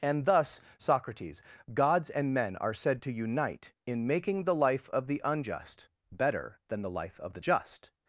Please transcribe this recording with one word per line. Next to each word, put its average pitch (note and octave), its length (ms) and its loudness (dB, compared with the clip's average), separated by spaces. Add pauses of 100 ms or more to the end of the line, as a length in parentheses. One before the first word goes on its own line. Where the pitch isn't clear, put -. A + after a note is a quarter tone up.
And C#3+ 220 0
thus, E3+ 360 4 (180)
Socrates, A2 640 -2 (300)
gods D3 360 4
and C#3 240 0
men A2 260 0
are A2 140 -2
said C3 300 0
to C3 100 -4
unite A2+ 600 -4 (120)
in A#2+ 220 -2
making F3 380 0
the F3+ 100 4
life C3+ 360 4
of C3 180 -2
the C#3+ 160 -2
unjust C3 640 -4 (240)
better F2+ 560 -2
than G#2 140 -4
the F#2+ 80 -4
life E2+ 280 -6
of F2+ 160 -10
the F2+ 80 -10
just. - 540 -2 (160)